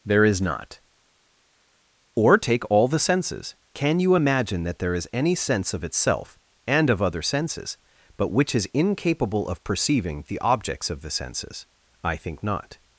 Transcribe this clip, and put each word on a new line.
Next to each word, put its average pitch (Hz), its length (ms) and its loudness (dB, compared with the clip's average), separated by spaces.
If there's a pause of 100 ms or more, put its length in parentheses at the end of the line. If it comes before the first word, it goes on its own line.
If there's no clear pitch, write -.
There 104 200 6
is 98 160 4
not. - 380 -4 (1400)
Or 120 220 6
take 123 320 0
all 107 180 6
the 151 120 0
senses: - 560 -2 (180)
can 151 260 0
you 185 160 4
imagine 131 500 2
that 87 160 -4
there 90 160 0
is 87 180 -4
any 160 220 0
sense 107 380 -2
of 87 100 -6
itself - 540 -2 (280)
and 143 240 2
of 101 120 2
other 87 200 0
senses, - 560 -4 (400)
but 98 140 0
which 135 240 2
is 95 180 0
incapable 143 760 0
of - 160 -6
perceiving 90 640 -2
the - 120 -6
objects 113 500 -2
of 73 120 -6
the 78 100 -10
senses? - 560 -10 (360)
I 82 120 -2
think - 260 -10
not. - 380 -6 (200)